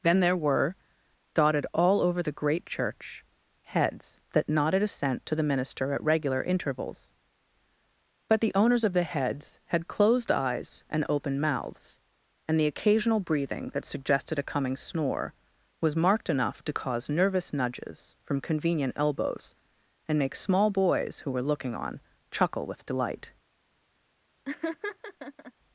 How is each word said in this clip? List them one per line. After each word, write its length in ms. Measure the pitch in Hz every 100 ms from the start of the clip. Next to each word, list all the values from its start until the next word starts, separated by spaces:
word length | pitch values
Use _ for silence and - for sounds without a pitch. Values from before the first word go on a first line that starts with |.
Then 160 | 165 190
there 180 | 175 180
were, 380 | 151 135 139 - _ _ _ _ _
dotted 340 | - 151 151 -
all 280 | - 180 202
over 220 | 180 175
the 80 | 165
great 340 | 147 151 165
church, 580 | - - 113 - - - _ _ _ _
heads 580 | - 175 139 - - - _
that 160 | 156 -
nodded 320 | 156 151 190
assent 440 | 202 - 139 127
to 100 | -
the 80 | 151
minister 500 | 151 135 131 - 135
at 100 | 139
regular 380 | 151 160 147 131
intervals; 720 | - 180 147 127 67 - - _ _ _ _ _ _ _ _ _ _ _ _
but 140 | 220
the 120 | 220
owners 280 | - 226 247
of 100 | 220
the 100 | 175
heads 560 | 170 147 131 139 - -
had 220 | _ 170 170
closed 440 | - 208 247 -
eyes 520 | - 135 123 - - _
and 160 | 160 -
open 320 | 147 143 139
mouths, 600 | 151 123 - - - - _ _ _ _ -
and 120 | 160
the 60 |
occasional 540 | 151 - 208 214 226 220
breathing 500 | 185 151 139 - -
that 120 | 139
suggested 540 | - 139 131 139 - 147
a 40 |
coming 320 | - 147 131
snore 580 | 131 - 165 143 80 - _ _ _ _ _
was 160 | 160
marked 340 | 151 170 214 -
enough 340 | 147 110 -
to 100 | -
cause 360 | - 139 120 -
nervous 440 | 151 196 185 -
nudges 600 | 143 123 - - - - _
from 180 | - 139
convenient 520 | - 156 165 165 135
elbows, 600 | - 151 143 - - - _ _ _ _ _ -
and 100 | 151
make 180 | 135
small 360 | - - 185 214
boys 480 | 196 190 131 69 -
who 120 | -
were 120 | 127
looking 320 | 135 147 127
on 240 | 117 64 - _ _ _
chuckle 340 | - - -
with 200 | 76 - -
delight. 460 | 131 113 - - _ _ _ _ _ _ _ _ _ _ _ - 285 330 320 415 - 403 _ 269 - - _ _